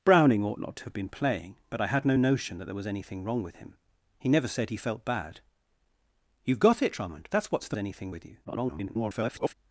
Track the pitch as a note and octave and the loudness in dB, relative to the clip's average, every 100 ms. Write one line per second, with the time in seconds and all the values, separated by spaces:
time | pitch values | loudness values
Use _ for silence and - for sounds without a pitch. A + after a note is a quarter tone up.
0 | - F3+ D3 G#2+ G#2 - - - - G#2+ | 8 8 8 6 0 -4 -8 -10 -10 -8
1 | F#2+ - C#3 F#2+ F2 - _ A2+ G#2 C3+ | -8 -2 -2 -2 -6 -18 _ -4 0 0
2 | C3+ C3 B2+ C3+ - F2+ F#2 G2 G2+ G2+ | 2 4 4 2 -2 -10 -8 -6 -4 -6
3 | - F#2+ F#2+ A#2+ F2 - - - _ _ | -6 -8 -4 -4 -6 -12 -20 -20 _ _
4 | _ _ B2+ D3+ B2 - A2 G#2+ A#2+ A2 | _ _ 2 2 2 -4 -4 -4 -6 -6
5 | - A#2 D#2 - _ _ _ _ _ _ | -4 -4 -6 -16 _ _ _ _ _ _
6 | _ _ _ _ - B2 G#3+ A#3 C4 - | _ _ _ _ -4 4 4 4 0 -2
7 | F#2+ D2+ - G#3 - - - G#2+ G2 - | -8 -8 -4 -4 -2 -6 -4 -4 -4 -6
8 | F#2+ E2+ - - - - B2+ - G2 A2+ | -10 -10 -14 -18 -10 -4 -4 -4 -6 -2
9 | A2 G2 A2+ - - - _ | -4 -2 -4 -2 -6 -6 _